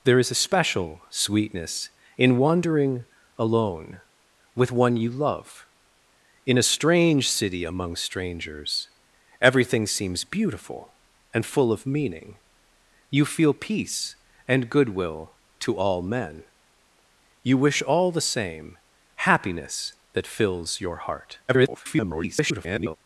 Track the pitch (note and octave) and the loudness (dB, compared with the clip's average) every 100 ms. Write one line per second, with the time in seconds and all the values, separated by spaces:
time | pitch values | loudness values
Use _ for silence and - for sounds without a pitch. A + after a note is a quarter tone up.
0 | C3+ B2+ A#2+ B2 - F#3+ - G#2+ E2+ D#2 | 6 4 4 0 0 2 2 -2 -6 -10
1 | - - - G#2 G#2 F2+ D#2+ - - _ | -12 -4 0 0 0 -6 -8 -10 -10 _
2 | _ - B2+ B2 C#3+ E3+ E3+ D3+ C#3 B2 | _ 2 4 6 4 2 0 0 0 -2
3 | A#2+ _ _ - A2+ A2+ A2 E2 E2 F#2+ | -10 _ _ -4 0 2 0 -4 -12 -18
4 | _ _ _ _ _ A#2 B2 B2 B2 A#2+ | _ _ _ _ _ -2 0 4 4 4
5 | A2+ B2+ C#3+ E2+ - - - _ _ _ | -2 -2 -2 -2 -10 -20 -20 _ _ _
6 | _ _ _ _ - B2+ - - D3+ F3 | _ _ _ _ 2 2 4 2 4 4
7 | E3+ D3 - - G#2 F2+ E2 F#2 F2 E2+ | 4 4 2 -2 -2 -4 -6 -4 -6 -6
8 | - G2 F2+ E2+ E2 D2+ D2 - - _ | -6 -6 -6 -8 -10 -12 -8 -8 -8 _
9 | _ _ _ _ B2+ C3 A#2+ A#2+ G#2 - | _ _ _ _ 4 6 2 0 -2 -2
10 | G2 F2+ - G3 G#3+ G#2+ - B1+ - _ | -4 -6 -6 -2 -2 -4 -12 -14 -16 _
11 | _ _ _ A#2 A#2 - B2 G#2+ C3+ D3 | _ _ _ -4 -2 2 2 0 -2 -2
12 | C3 D#2+ - G2 _ _ _ _ _ _ | -4 -6 -16 -20 _ _ _ _ _ _
13 | _ C#3 D3 - D#3 C3+ - G#3 F#2+ - | _ 2 2 4 2 2 -4 -4 -4 -6
14 | - - _ _ - B2+ A#2 C#3+ B2+ F#2+ | -8 -12 _ _ 0 0 2 2 2 0
15 | F2 D#2 E2 _ _ _ - F2+ G2 F2+ | -4 -6 -14 _ _ _ -4 0 0 0
16 | F2+ B2 F#2 D#2 - _ _ _ _ _ | -2 -4 -6 -12 -20 _ _ _ _ _
17 | _ _ _ _ B2 C3 C#3+ - B2 D#3+ | _ _ _ _ 0 4 4 2 0 2
18 | F3+ E3 - C3 F#2+ D#2+ D#2 E2+ _ _ | 2 0 -2 -2 -4 -8 -16 -20 _ _
19 | _ - F3+ E3 G2+ E2+ C#2 - - - | _ -2 2 2 0 -6 -8 -10 -10 -14
20 | _ F#2+ - - G#2 F2+ E2 - F#2 E2 | _ -6 -6 -2 0 0 -6 -6 -8 -8
21 | - D2 - - - C3 B2 - - D#3 | -8 -10 -12 -14 0 4 4 2 -4 -2
22 | G2+ D#2 F2 - D3 B2 E2 F#2+ D#2+ D#2+ | -2 -4 -2 -2 -2 -4 -4 -4 -4 -6